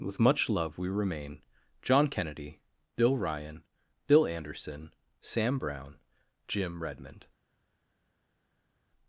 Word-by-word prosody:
"With - - -7
much - - +5
love 80 -1 -1
we 90 0 -2
remain, 85 -8 -3 0.4
John 140 +3 +6
Kennedy, 80 - -6 0.3
Bill 120 +3 +4
Ryan, 75 - -5 0.4
Bill 150 +2 +8
Anderson, 75 -1 -7 0.3
Sam 120 +4 0
Brown, 70 - -7 0.5
Jim 90 -4 -3
Redmond. 75 -5 -9
85 Hz, 100 wpm, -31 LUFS, 75-110 Hz, 0.5 s, Bill